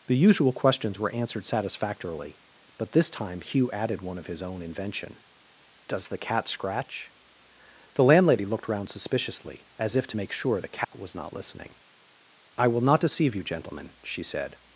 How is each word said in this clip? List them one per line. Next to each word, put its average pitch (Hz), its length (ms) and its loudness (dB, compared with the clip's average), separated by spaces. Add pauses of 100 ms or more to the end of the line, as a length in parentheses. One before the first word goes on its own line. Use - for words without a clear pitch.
The 127 100 4
usual 147 360 8
questions 131 460 2
were 104 140 -2
answered 120 320 -4
satisfactorily: 95 920 -4 (400)
but 113 140 -6
this 165 140 6
time 90 340 -6
Hugh 127 300 0
added 104 300 -4
one 92 160 -6
of 87 80 -12
his 85 160 -8
own 92 220 -8
invention 95 560 -8 (680)
"Does 98 200 -4
the 98 100 -6
cat 113 300 -2
scratch?" - 640 -6 (800)
The 139 100 4
landlady 139 420 6
looked 104 220 -4
round 101 220 -2
suspiciously, - 760 -6 (100)
as 110 180 -2
if 131 120 2
to 110 100 -6
make 101 160 -4
sure 110 300 0
the - 80 -10
cat - 280 -6
was 95 160 -12
not 78 200 -10
listening, - 420 -10 (840)
"I 123 120 6
will 117 100 2
not 139 220 6
deceive 151 360 2
you, 95 80 -4
gentlemen," 78 480 -8 (120)
she - 180 -8
said. 71 360 -4 (180)